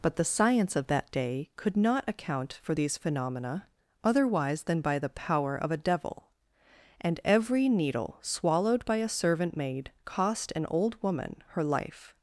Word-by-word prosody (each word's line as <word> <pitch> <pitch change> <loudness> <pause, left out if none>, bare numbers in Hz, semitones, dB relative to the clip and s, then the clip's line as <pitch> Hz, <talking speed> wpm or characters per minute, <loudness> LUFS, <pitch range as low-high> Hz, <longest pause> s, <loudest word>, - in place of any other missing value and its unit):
But 165 -1 +1
the 170 +1 +1
science 215 0 +4
of 140 -2 0
that 145 -1 0
day 130 +3 -3
could 210 -1 -2
not 235 +6 +4
account 150 -10 -5
for 160 - -1
these 150 -2 +1
phenomena 130 +2 -4 0.4
otherwise 190 - +3
than 165 -2 0
by 145 -1 +1
the 140 -1 -3
power 140 -1 -1
of 160 +3 -3
a 165 - +1
devil; 175 +3 -2 0.7
and 170 -1 -1
every 235 +6 +5
needle 145 - 0
swallowed 185 +9 +2
by 225 -1 +1
a 225 0 -1
servant 170 -3 +1
maid 135 -2 -5
cost 200 +4 -1
an 160 -1 -2
old 210 +8 0
woman 190 -5 -3
her 165 - -2
life. 145 -2 -3
165 Hz, 165 wpm, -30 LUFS, 145-210 Hz, 0.7 s, every